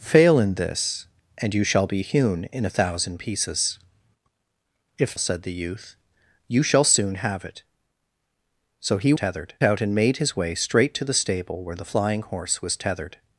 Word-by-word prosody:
Fail 160 +7 +7
in 100 -5 +1
this, - - -2 0.3
and 105 - -3
you 105 0 +2
shall 95 -1 +3
be 95 0 -3
hewn 95 - 0
in 125 -1 -5
a 95 - -3
thousand 90 0 -1
pieces.' 105 +1 -1 1.2
'If,' - - 0
said 90 0 -2
the 90 - -7
youth, 90 +1 -9 0.5
'you 125 +3 +2
shall 145 -2 +5
soon 100 -8 +5
have 95 0 -5
it.' - - -15 1.2
So 100 - 0
he 140 +7 +4
tethered 100 - -4
out 105 +2 +3
and 100 -1 -1
made 110 +5 +3
his 145 -3 -1
way 85 -3 -3
straight 140 +10 +2
to 140 - -3
the 135 - -3
stable 90 -5 -1
where 85 -1 -9
the 100 - -12
flying 105 -1 -1
horse 90 -4 -4
was - - -1
tethered. - - -6
100 Hz, 175 wpm, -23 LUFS, 90-120 Hz, 1.2 s, Fail